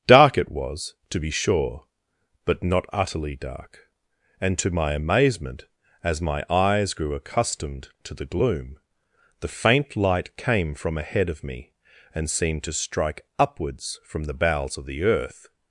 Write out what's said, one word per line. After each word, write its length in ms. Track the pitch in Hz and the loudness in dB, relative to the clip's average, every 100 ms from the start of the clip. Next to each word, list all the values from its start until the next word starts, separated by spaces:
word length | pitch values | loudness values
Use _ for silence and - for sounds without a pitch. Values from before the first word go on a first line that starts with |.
| - | 10
Dark 300 | 127 147 - | 10 10 6
it 140 | - | -2
was, 440 | 71 65 73 - _ _ | -6 -6 -8 -12 _ _
to 80 | 90 | -4
be 100 | 76 | -2
sure, 560 | - - 90 65 60 _ _ _ _ _ _ | -2 2 2 0 -6 _ _ _ _ _ _
but 180 | - 80 | -2 0
not 220 | 90 90 - | 2 0 0
utterly 440 | 101 95 80 76 | -4 -2 -4 -6
dark; 560 | 69 65 64 - - _ _ _ _ _ _ | -8 -10 -10 -16 -20 _ _ _ _ _ _
and 180 | 95 90 | -2 0
to 140 | 98 | 0
my 220 | 85 76 | 0 0
amazement, 720 | 73 78 107 139 104 67 64 - _ _ _ | 0 2 4 4 2 -8 -12 -18 _ _ _
as 160 | 85 78 | -4 -2
my 240 | 85 73 - | -2 -2 0
eyes 460 | 90 95 104 98 | 2 4 2 0
grew 180 | - 78 | -2 -4
accustomed 760 | 71 - - 120 - 73 67 - _ | -4 -2 -2 0 -4 -8 -8 -14 _
to 120 | - | -16
the 100 | - | -10
gloom, 540 | 69 87 123 80 65 69 _ _ _ _ _ _ | -6 0 0 0 -6 -16 _ _ _ _ _ _
the 60 | 76 | -10
faint 480 | - 113 131 143 | 0 4 4 0
light 400 | 107 95 90 - - | 0 2 0 -2 -6
came 360 | - 110 80 | -2 0 0
from 240 | 71 85 80 | -4 -4 -4
ahead 320 | - 107 87 | -2 0 0
of 140 | 78 | -2
me 300 | 69 62 - _ _ - - | -8 -10 -14 _ _ -20 -10
and 160 | 80 78 | -6 -2
seemed 320 | - 82 78 | 0 0 -2
to 100 | 82 | -4
strike 520 | 76 - - 78 - _ - | -6 -4 -2 -2 -4 _ -2
upwards 640 | 143 - 76 65 - - | -2 0 -6 -6 -12 -12
from 200 | - 82 | -8 -6
the 100 | 76 | -6
bowels 420 | 67 85 76 67 | 0 2 2 -2
of 120 | - 65 | -8 -8
the 160 | 69 | -2
earth. 460 | 98 90 62 - - _ _ | 2 2 -2 -12 -20 _ _